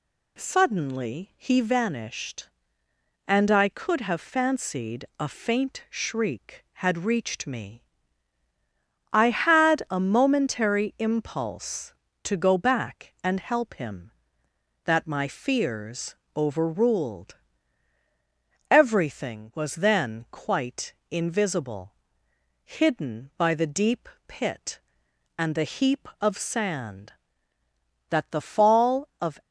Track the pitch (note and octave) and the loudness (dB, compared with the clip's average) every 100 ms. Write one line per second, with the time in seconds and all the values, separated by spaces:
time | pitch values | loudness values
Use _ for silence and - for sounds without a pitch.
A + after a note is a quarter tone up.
0 | _ _ _ - - F#4 F#4 F#3+ C#3 C3 | _ _ _ -14 -2 2 2 2 -2 -4
1 | A#2+ C#3+ G3 _ - B3+ A3 B3 A3+ C3 | -6 -6 -12 _ 0 2 2 0 0 -4
2 | A2 - - - - _ _ _ _ _ | -8 -10 -12 -14 -18 _ _ _ _ _
3 | _ _ - G3+ G#3 G#3 G3+ - - E4+ | _ _ 0 2 4 4 2 -2 -4 -2
4 | F#3+ E3+ - C4 B3+ C4 - C3+ A2+ A#2+ | -2 -4 -4 -2 -2 -2 -4 -6 -6 -8
5 | - - D3 - - A#3+ C4+ - - - | -12 -8 -8 -6 -2 0 0 -6 -16 -8
6 | - A3+ G#3+ A#2+ - - _ - F#3 E3+ | -6 -2 -2 -4 -12 -20 _ -2 0 0
7 | G3 A#3 - - - B2 G2+ A2+ _ _ | 0 -2 -2 -10 -8 -8 -10 -16 _ _
8 | _ _ _ _ _ _ _ _ _ _ | _ _ _ _ _ _ _ _ _ _
9 | _ G#3+ A#3 A3 - D#4+ D#4+ D#4 - F#3 | _ 2 4 2 4 6 6 4 0 -2
10 | F#3+ A3+ C4+ C#4+ C4+ - G#3+ G3+ G#3 - | 2 4 6 4 0 0 0 2 -2 -2
11 | A3 A3+ - D3 A2+ F2+ - - - _ | -2 -2 -2 -6 -6 -6 -10 -12 -12 _
12 | _ _ - F#3+ F#3+ F#3 - B3 B2 - | _ _ -6 0 2 4 2 0 -4 -10
13 | - _ F#3 F#3+ - A#3+ A#3 - A#2 F#2+ | -20 _ -4 -4 -2 -4 -4 -8 -10 -10
14 | F2 _ _ _ _ _ _ _ - E3 | -16 _ _ _ _ _ _ _ 0 0
15 | D#3+ C#3+ C#3 - - C4 D#3 A2 G#2 A#2+ | 0 -4 -4 -6 -2 0 0 -4 -10 -12
16 | - - _ - D3+ C#3 E3 D#3+ A#3+ G#3 | -14 -16 _ -2 -2 0 -2 2 2 2
17 | C3+ F#2 G2 - _ _ _ _ _ _ | -2 -8 -16 -20 _ _ _ _ _ _
18 | _ _ _ _ _ _ _ C#4+ C4 G#3+ | _ _ _ _ _ _ _ 6 6 2
19 | D3+ - C3 A2 A2 - D3+ - G3+ G3+ | 0 -4 -8 -8 -12 -6 -6 0 2 2
20 | B2 A2 - - - F3 B2 - - _ | 0 -6 -12 -12 -2 -2 -2 -8 -14 _
21 | _ E3+ E3+ F3 G3+ F3 B2+ G#2 F#2 _ | _ -4 -2 0 0 -2 -6 -10 -12 _
22 | _ _ _ _ _ _ _ - D#4+ B3 | _ _ _ _ _ _ _ 2 2 2
23 | C3+ A2 C3+ _ E3 D#3 D#3+ D3 G#3+ B3 | -8 -8 -14 _ 0 0 -2 0 0 0
24 | - _ - - G#3 - - - _ _ | -8 _ -20 -6 -6 -6 -12 -14 _ _
25 | _ _ _ - D#3+ D#3 D3+ - C4+ C#4 | _ _ _ -6 -4 -2 -4 0 0 0
26 | - _ G#3 G3 - A#3 G3+ D3 A2+ G2 | -6 _ -2 -2 -6 -4 -4 -6 -8 -12
27 | G2+ _ _ _ _ _ _ _ _ _ | -18 _ _ _ _ _ _ _ _ _
28 | _ D#3+ - D#3 - - G#3+ A3+ B3 C4 | _ -2 -2 -8 -4 4 6 6 4 0
29 | C#4+ _ E3 - _ | -4 _ -6 -6 _